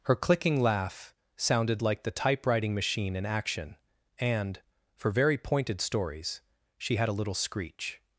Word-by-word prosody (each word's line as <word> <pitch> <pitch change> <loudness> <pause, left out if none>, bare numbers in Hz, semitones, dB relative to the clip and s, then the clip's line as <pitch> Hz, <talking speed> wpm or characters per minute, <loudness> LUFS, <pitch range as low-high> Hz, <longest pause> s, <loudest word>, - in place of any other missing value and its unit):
Her 130 - +5
clicking 170 -3 +3
laugh 105 -6 0 0.2
sounded 115 -2 +2
like 105 -2 0
the - - -3
typewriting 125 -5 +1
machine 100 -1 0
in 95 +2 -3
action, 105 0 -3 0.4
and, 110 -6 -1 0.4
for 110 - -1
very 140 +6 +4
pointed 130 -11 -1
stories, 80 +3 -2 0.4
she - - -1
had 115 -1 +2
a - - +1
little 105 -1 -3
screech. 90 -2 -4
110 Hz, 145 wpm, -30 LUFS, 100-125 Hz, 0.4 s, Her